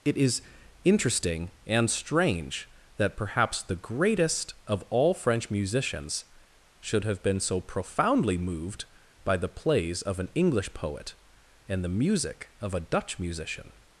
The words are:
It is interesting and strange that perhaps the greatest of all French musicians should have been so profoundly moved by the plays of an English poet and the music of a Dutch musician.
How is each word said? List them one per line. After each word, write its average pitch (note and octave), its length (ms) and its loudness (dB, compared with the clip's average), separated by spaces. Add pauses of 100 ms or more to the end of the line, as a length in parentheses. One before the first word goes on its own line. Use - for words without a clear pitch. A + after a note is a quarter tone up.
It D3 140 2
is C3+ 240 2 (420)
interesting F#2 680 2 (140)
and A2+ 240 4
strange A2+ 800 0 (280)
that G2+ 200 0
perhaps - 460 0
the F#2+ 120 -4
greatest E3 800 0 (140)
of G#2 220 -2
all C#3+ 240 4
French A#2 380 0
musicians G2+ 760 -2 (540)
should G#2 240 0
have G2+ 180 -2
been G2 180 2
so F#2 220 -2
profoundly D3+ 760 0
moved F2 480 -4 (380)
by G2 140 2
the F2+ 100 -2
plays F2 540 0
of F#2+ 180 -4
an F#2 140 -4
English D#3 400 2
poet - 420 -8 (520)
and F#2+ 160 -2
the F2 60 -2
music B2 600 0 (100)
of G2+ 140 -4
a F#2 60 -2
Dutch - 400 -4
musician. E2+ 520 -8 (280)